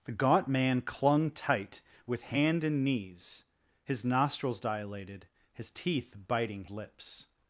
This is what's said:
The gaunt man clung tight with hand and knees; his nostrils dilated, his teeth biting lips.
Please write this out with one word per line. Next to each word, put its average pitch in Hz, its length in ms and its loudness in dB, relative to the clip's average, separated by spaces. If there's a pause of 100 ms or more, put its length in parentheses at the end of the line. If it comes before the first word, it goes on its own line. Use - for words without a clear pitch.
The 131 60 -6
gaunt 135 360 4
man 131 340 2
clung 147 480 2
tight 117 540 -2 (240)
with 120 160 -2
hand 156 400 2
and 151 200 2
knees; 101 600 -4 (400)
his 127 200 -4
nostrils 127 560 2
dilated, 101 680 -6 (240)
his - 200 -10
teeth - 440 -2 (120)
biting 104 420 -2
lips. - 560 -12 (240)